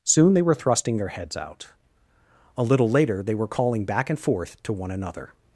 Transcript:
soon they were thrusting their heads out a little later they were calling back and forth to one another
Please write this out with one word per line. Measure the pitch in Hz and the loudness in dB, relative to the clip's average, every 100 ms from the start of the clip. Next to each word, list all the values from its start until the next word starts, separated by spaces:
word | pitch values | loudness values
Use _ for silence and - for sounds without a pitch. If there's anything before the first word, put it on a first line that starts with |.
soon | - - 170 | 2 6 6
they | 190 | 6
were | 170 | 2
thrusting | 151 131 117 - 113 | 0 2 0 0 -4
their | 95 | -4
heads | - 82 80 | -8 -10 -10
out | 76 78 - _ _ _ _ _ _ _ _ - | -10 -14 -20 _ _ _ _ _ _ _ _ -4
a | |
little | 117 131 117 | 2 4 4
later | 135 147 95 | 4 2 0
they | 98 | -2
were | 107 110 | -4 -4
calling | - 123 113 | -2 0 -2
back | 98 107 135 | -2 -2 -2
and | 156 | -4
forth | - 104 85 - | -2 -2 -4 -10
to | - | -8
one | 101 92 | -6 -6
another | 95 95 - 65 _ _ | -6 -8 -10 -16 _ _